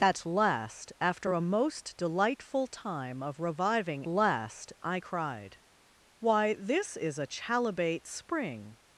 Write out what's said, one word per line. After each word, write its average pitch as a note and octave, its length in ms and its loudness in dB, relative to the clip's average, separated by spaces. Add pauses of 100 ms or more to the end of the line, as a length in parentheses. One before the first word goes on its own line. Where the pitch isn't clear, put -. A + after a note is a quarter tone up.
At F#3+ 220 4
last E3+ 720 0
after F3+ 320 2
a F3 100 4
most G#3+ 540 0
delightful G3+ 680 0
time C3+ 560 -6
of C#3+ 180 -6
reviving E3+ 680 0
last, E3 760 0
I F3+ 180 -2
cried, C#3 640 -6 (600)
"Why, G#3+ 340 4
this C4+ 420 -2
is D3+ 220 -2
a C#3+ 80 -2
chalybeate F#3 800 -2
spring!" A#2+ 720 -6 (180)